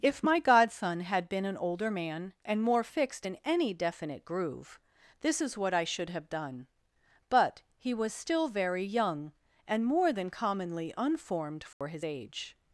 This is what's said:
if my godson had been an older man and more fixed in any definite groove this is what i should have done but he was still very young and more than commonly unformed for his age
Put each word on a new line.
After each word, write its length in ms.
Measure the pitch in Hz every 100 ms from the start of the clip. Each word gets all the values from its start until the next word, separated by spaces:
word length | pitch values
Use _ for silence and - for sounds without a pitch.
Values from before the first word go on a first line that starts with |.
if 220 | 277 277
my 160 | 311 330
godson 600 | 294 233 233 - 185 170
had 280 | 175 190 175
been 160 | 190
an 120 | 196 190
older 340 | 175 175 220
man 420 | 196 165 156 185 _
and 200 | - 214
more 200 | 226 240
fixed 440 | 226 - 277 -
in 120 | 190 185
any 280 | 285 339 269
definite 520 | 175 170 - 156 135
groove 540 | - 175 170 123 135 - _ _ - _
this 220 | 302 311
is 160 | 285 214
what 160 | 190
i 120 | 180 165
should 240 | - 170
have 200 | 175 156
done 380 | 160 147 127 127 _ _ _ _ _ _
but 340 | 247 160 - _ _
he 200 | 254 233
was 180 | 220
still 340 | - - 330 320
very 360 | 208 185 180
young 480 | 196 226 208 151 151 _ _ _ -
and 200 | 220 233
more 260 | 320 349
than 160 | 214 185
commonly 640 | - 220 196 180 170 165 -
unformed 680 | 262 320 - 175 151 156
for 240 | - - 143
his 180 | 160
age 540 | 160 143 104 - - - _